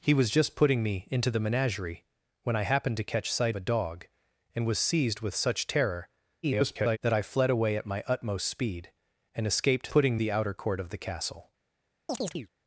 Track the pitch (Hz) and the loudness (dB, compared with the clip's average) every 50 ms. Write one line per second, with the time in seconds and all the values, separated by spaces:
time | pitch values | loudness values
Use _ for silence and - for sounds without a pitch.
0 | - - 147 135 127 110 - 151 147 - - - 156 139 135 120 110 107 101 92 | 4 4 6 6 4 4 4 2 2 2 4 4 4 4 4 2 2 0 -2 -2
1 | - - 131 127 113 131 110 113 110 107 117 127 135 123 98 - 92 85 82 - | -4 -2 -2 0 0 0 0 0 0 0 0 0 0 0 -2 -4 -6 -8 -8 -10
2 | _ _ _ _ _ _ _ _ _ 123 113 107 101 - 135 139 - 127 113 107 | _ _ _ _ _ _ _ _ _ -2 0 0 2 2 0 2 2 0 -2 -2
3 | 107 - - 113 - - - - 123 117 110 98 92 120 117 113 95 82 85 90 | -4 -2 -2 -2 -2 -2 -2 0 0 0 0 -2 -2 0 0 0 0 -2 -6 -10
4 | - _ _ _ _ _ _ _ _ _ _ 120 117 113 107 - - - - 165 | -14 _ _ _ _ _ _ _ _ _ _ -2 0 0 0 0 0 0 2 2
5 | 139 117 104 - 113 101 - - - 131 117 - - - - 151 135 104 90 87 | 2 0 -2 -2 -4 -4 -4 -2 -2 -2 -2 -2 -4 -2 0 0 0 0 -2 -6
6 | 87 _ _ _ _ _ _ _ - 151 127 104 - - - - 110 117 110 - | -8 _ _ _ _ _ _ _ -2 0 2 2 0 0 0 0 0 0 0 0
7 | - 117 113 107 101 - - 135 131 131 127 113 113 110 107 107 - 101 98 101 | 2 2 2 2 0 0 0 2 2 2 2 2 2 2 0 0 -2 -4 -6 -6
8 | - - 127 - - 110 101 92 - - - - 135 110 90 87 85 - _ _ | -2 -2 -2 -2 -2 -4 -4 -2 -4 -6 -4 -2 -4 -4 -4 -6 -10 -14 _ _
9 | _ _ _ _ _ _ _ - 110 107 - - - 135 131 123 - - - 151 | _ _ _ _ _ _ _ -2 -2 0 -2 2 2 2 2 2 -2 2 4 4
10 | 135 131 120 107 110 107 101 110 107 101 98 - - 110 98 90 92 85 - 98 | 4 4 2 2 0 0 0 0 0 -2 -4 -2 -2 -2 -2 -2 -4 -8 -8 -8
11 | - 104 90 82 - - - - - _ _ _ _ _ _ _ _ _ _ _ | -6 -6 -4 -4 -6 -8 -8 -12 -18 _ _ _ _ _ _ _ _ _ _ _
12 | _ - 262 - 240 175 - 165 113 - _ _ _ | _ -6 -4 -4 -4 -6 -6 -8 -10 -10 _ _ _